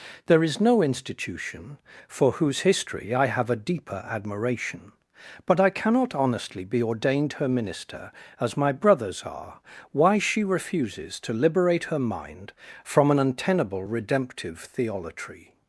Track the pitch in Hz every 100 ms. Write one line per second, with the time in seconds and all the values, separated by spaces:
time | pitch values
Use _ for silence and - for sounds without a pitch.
0 | - - - 165 160 - 220 240 151 127
1 | - - - 87 - 82 101 147 _ -
2 | - - 135 - 151 135 185 196 - -
3 | 95 123 131 127 117 113 107 175 - 95
4 | 113 117 104 101 120 120 - - 90 _
5 | _ _ - - - 175 190 185 214 240
6 | 254 147 135 110 - 98 92 123 113 110
7 | 139 139 147 - 139 127 104 - - -
8 | 101 - - - 117 143 143 131 208 170
9 | 104 - - 71 87 - - - - 139
10 | 175 208 - 220 202 180 - 175 113 -
11 | 76 - - 113 156 170 180 170 - 151
12 | 120 90 73 78 101 _ - - - -
13 | 143 143 135 127 - 185 107 95 98 113
14 | 101 135 127 - 92 82 - - 117 98
15 | 82 - - 98 - _